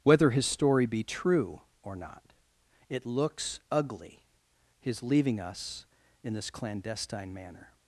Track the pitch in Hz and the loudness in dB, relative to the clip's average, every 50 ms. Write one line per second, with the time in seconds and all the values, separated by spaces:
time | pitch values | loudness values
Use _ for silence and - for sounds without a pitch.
0 | _ 139 156 151 160 135 113 131 127 - - - 151 139 135 131 123 113 113 110 | _ 8 8 8 8 4 4 2 0 0 0 2 4 4 6 4 4 2 0 -4
1 | 110 - - - - 175 180 160 110 85 78 - _ _ _ _ _ 101 98 90 | -4 -4 -8 -2 0 2 2 2 0 -2 -8 -14 _ _ _ _ _ -12 -10 -10
2 | 87 - - - _ _ _ _ _ _ _ _ _ _ _ _ _ _ 135 127 | -12 -12 -14 -18 _ _ _ _ _ _ _ _ _ _ _ _ _ _ -6 -6
3 | - 120 120 131 147 151 - - - - - - _ _ - 151 147 131 113 87 | -4 -4 -2 -2 -2 -2 -4 -6 -8 -8 -8 -10 _ _ 0 0 0 -2 -8 -12
4 | 85 - - - _ _ _ _ _ _ _ _ _ _ _ _ _ 131 117 - | -12 -18 -20 -20 _ _ _ _ _ _ _ _ _ _ _ _ _ -6 -4 -4
5 | 120 120 143 147 139 135 113 104 90 87 95 - - - - - - _ _ _ | 0 2 4 4 4 4 0 -2 -4 -8 -10 -10 -12 -12 -12 -14 -16 _ _ _
6 | _ _ _ _ - 123 110 107 - - - - 127 107 104 101 - 110 110 - | _ _ _ _ -6 -6 -6 -4 -6 -8 -8 -8 -6 -6 -6 -6 -6 -6 -6 -6
7 | - - - 101 98 95 95 95 92 90 78 - - - _ _ _ | -8 -8 -8 -8 -8 -10 -12 -12 -14 -14 -16 -18 -20 -20 _ _ _